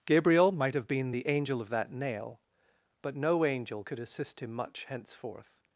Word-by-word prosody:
Gabriel 170 Hz, +3 st, +7 dB
might 135 Hz, -7 st, 0 dB
have 140 Hz, -7 st, -2 dB
been 130 Hz, 0 st, -1 dB
the 125 Hz, +3 st, -4 dB
angel 145 Hz, -3 st, +1 dB
of 110 Hz, -2 st, -9 dB
that 115 Hz, -2 st, -2 dB
nail, 125 Hz, -5 st, -6 dB, 0.6 s
but 140 Hz, -1 st, -6 dB
no 160 Hz, +3 st, +3 dB
angel 120 Hz, -7 st, -1 dB
could 100 Hz, -, -9 dB
assist 120 Hz, +6 st, -7 dB
him 120 Hz, -3 st, -8 dB
much 125 Hz, +1 st, -7 dB
henceforth. -, -, -12 dB
135 Hz, 175 wpm, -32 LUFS, 120-150 Hz, 0.6 s, Gabriel